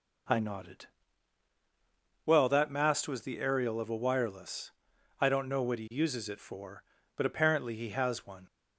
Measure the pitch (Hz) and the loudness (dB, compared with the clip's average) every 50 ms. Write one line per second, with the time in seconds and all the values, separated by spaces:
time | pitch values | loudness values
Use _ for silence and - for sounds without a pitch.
0 | _ _ _ _ _ - 127 113 110 107 101 95 92 90 90 _ - - _ _ | _ _ _ _ _ 0 2 2 2 -2 -4 -8 -10 -12 -16 _ -20 -20 _ _
1 | _ _ _ _ _ _ _ _ _ _ _ _ _ _ _ _ _ _ _ _ | _ _ _ _ _ _ _ _ _ _ _ _ _ _ _ _ _ _ _ _
2 | _ _ _ _ _ - 160 156 135 123 135 143 151 - 139 143 147 156 147 - | _ _ _ _ _ 6 6 6 8 6 4 2 2 2 0 2 2 2 2 2
3 | - - 135 117 - 135 127 90 131 135 135 131 123 117 110 113 110 107 113 110 | -2 -4 -6 -4 -4 -6 -6 -2 -2 0 0 0 0 0 0 -2 -2 -2 -2 0
4 | 120 127 131 131 123 107 95 95 87 - - - - - _ _ _ _ _ _ | 0 2 2 2 0 0 -2 -8 -12 -10 -10 -10 -12 -14 _ _ _ _ _ _
5 | _ _ _ _ 143 135 135 139 131 131 135 139 127 120 123 110 110 110 117 135 | _ _ _ _ 2 2 2 0 0 -2 -2 0 0 0 -2 -2 -4 -6 -2 0
6 | 160 151 127 123 98 104 104 - - - 104 95 98 95 101 92 _ _ _ _ | 0 0 0 -4 -4 -6 -8 -8 -8 -12 -10 -10 -8 -10 -12 -14 _ _ _ _
7 | _ _ _ - 127 - - - 156 156 160 143 135 120 113 110 117 110 101 131 | _ _ _ -2 -2 -2 2 2 2 4 4 2 0 -4 -4 -4 -6 -4 -2 0
8 | 131 127 120 - - 101 95 92 92 _ _ _ _ _ _ | 0 0 0 -4 -8 -12 -16 -16 -16 _ _ _ _ _ _